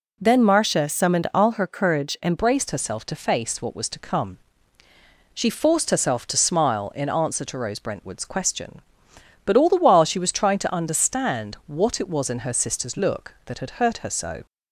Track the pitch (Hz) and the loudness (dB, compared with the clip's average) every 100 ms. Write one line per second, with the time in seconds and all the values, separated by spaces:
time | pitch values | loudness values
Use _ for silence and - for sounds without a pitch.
0 | _ _ 190 254 220 196 220 170 147 - | _ _ 4 6 6 6 4 0 0 2
1 | 180 175 170 - 220 226 185 - 180 151 | 2 2 2 2 2 2 -6 0 2 2
2 | 143 - 175 170 226 269 - 147 - 110 | -2 -4 -2 0 2 2 -2 -4 -4 -6
3 | - 151 - 151 113 - 117 - 110 - | -6 -6 -2 -2 -2 -6 -6 -6 -8 -10
4 | - 170 101 90 _ _ _ _ _ _ | -4 -4 -4 -10 _ _ _ _ _ _
5 | _ _ _ - 233 - 302 330 - 170 | _ _ _ -2 -2 2 2 2 2 0
6 | - 120 - - - 170 147 107 101 - | 2 -2 -2 -2 0 2 2 2 -4 -6
7 | 143 160 156 - 139 135 113 104 - 101 | -2 0 -2 -4 -8 -6 -6 -6 -8 -10
8 | 95 92 - 190 185 - - - _ _ | -12 -12 -6 -4 -4 -6 -12 -16 _ _
9 | _ - - _ - 208 330 359 302 180 | _ -20 -20 _ 2 4 4 6 8 8
10 | 156 190 180 - 202 196 - 180 160 160 | 6 0 -4 0 0 2 0 -2 -2 0
11 | - 262 254 123 104 107 - 147 220 - | 0 0 -2 -4 -6 -14 -10 0 0 0
12 | 196 156 127 120 127 117 113 - 123 - | -4 -2 -2 -4 -4 -4 -4 -4 -6 -2
13 | 185 - - _ - 165 131 - 240 220 | -2 -2 -10 _ -14 -10 -10 0 0 0
14 | - - 85 82 - _ _ | -6 -6 -6 -10 -14 _ _